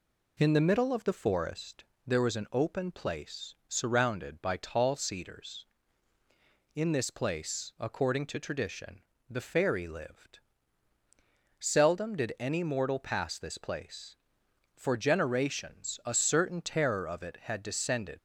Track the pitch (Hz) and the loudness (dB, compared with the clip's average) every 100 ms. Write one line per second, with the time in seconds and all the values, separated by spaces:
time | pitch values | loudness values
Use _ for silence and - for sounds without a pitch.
0 | _ _ _ - 151 151 160 208 254 247 | _ _ _ 2 4 6 6 4 2 0
1 | - - 110 90 82 - - - _ _ | -2 0 2 2 0 -6 -16 -18 _ _
2 | - 123 120 110 101 123 160 - 185 - | 0 4 4 0 -2 0 2 0 -6 -4
3 | 104 80 - - - - _ - 123 120 | -4 -4 -8 -12 -14 -16 _ -4 4 4
4 | 123 101 71 78 92 92 - 117 127 143 | 4 0 -8 -6 -4 -4 0 2 2 2
5 | - 95 82 - - - - _ _ _ | -4 -6 -8 -14 -14 -14 -16 _ _ _
6 | _ _ _ _ _ _ _ 151 165 147 | _ _ _ _ _ _ _ -2 2 2
7 | - - 113 80 - - - _ 110 - | 0 -2 -2 -2 -6 -8 -10 _ -8 0
8 | 131 131 143 - - 143 104 - - - | 2 2 -2 -6 -6 -4 -4 -6 -14 -16
9 | _ _ _ 120 - 160 190 104 85 80 | _ _ _ -10 0 2 2 0 -4 -8
10 | - - _ - _ _ _ _ _ _ | -12 -16 _ -20 _ _ _ _ _ _
11 | _ _ _ _ _ _ - 151 151 185 | _ _ _ _ _ _ 2 6 6 4
12 | 214 196 113 - 127 165 170 135 131 135 | -2 -2 -4 -2 -2 -2 0 0 0 -2
13 | - 107 85 - 82 - - 82 - - | -2 -2 -2 -6 -8 -8 -6 -8 -8 -16
14 | - - _ _ _ _ _ _ - 120 | -16 -20 _ _ _ _ _ _ -2 0
15 | 139 175 147 123 139 - 80 - - - | 2 2 2 2 0 -4 -10 -12 -10 -8
16 | - 117 - 151 180 175 - 160 143 98 | -2 0 4 2 2 -4 -2 0 2 0
17 | 82 87 87 - - 107 104 - - 123 | -2 -6 -8 -10 -6 -6 -4 -4 -2 -2
18 | 90 69 | -4 -10